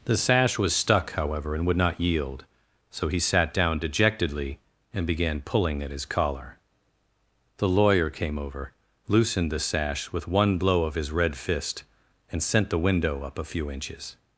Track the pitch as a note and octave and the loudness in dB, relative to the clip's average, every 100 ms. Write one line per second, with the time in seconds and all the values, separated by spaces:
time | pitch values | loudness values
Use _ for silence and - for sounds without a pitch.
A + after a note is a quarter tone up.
0 | - A2 - B2+ B2+ - F#2+ - - G#2 | 0 0 4 4 4 2 0 2 4 2
1 | - - D2 D2+ D2 D#2 F2 F2+ F2+ E2+ | 2 -4 -2 -4 -4 -2 0 2 2 2
2 | F2 D#2+ C2+ C2+ - _ _ _ _ - | 0 0 -2 -8 -16 _ _ _ _ -6
3 | E2 F2 - F#2 D#2+ - E2+ D#2 D#2+ D2 | -2 0 2 2 2 0 0 0 -4 2
4 | G#2+ G#2+ E2 C#2+ C#2 C2+ _ _ _ G2 | 2 2 -4 -4 -6 -10 _ _ _ -6
5 | E2 D#2+ E2 D2+ - A2 E2+ D2 C#2+ C#2+ | -4 0 -2 -2 -2 0 0 -4 -6 -10
6 | - - D2+ C2+ - - _ _ _ _ | -4 -2 -2 -2 -12 -20 _ _ _ _
7 | _ _ _ _ _ - G2 F#2 G#2 G2 | _ _ _ _ _ -2 2 4 4 4
8 | D#2+ - D#2+ D2 C#2+ C2+ C#2+ _ _ _ | 0 -4 -6 -4 -6 -8 -12 _ _ _
9 | - G#2 A2+ F#2+ D#2+ D2+ - D#2+ D2 C#2+ | 2 2 4 0 0 -2 -2 -2 -2 -4
10 | - F2 E2+ F#2 G#2 F2+ F#2+ F2+ D#2+ D#2 | -6 -6 0 2 4 4 4 4 2 -2
11 | D2 D#2+ E2+ C2+ - D2+ - - - _ | -2 0 0 0 -4 -4 -4 -10 -14 _
12 | _ _ _ E2+ - A2 F#2+ E2+ F#2 F#2 | _ _ _ -6 0 0 2 2 2 2
13 | D#2+ C#2 C#2 - D2+ E2 D2 C2+ - - | 0 -2 -6 -8 -6 -4 -6 -6 -10 -12
14 | - - _ | -16 -18 _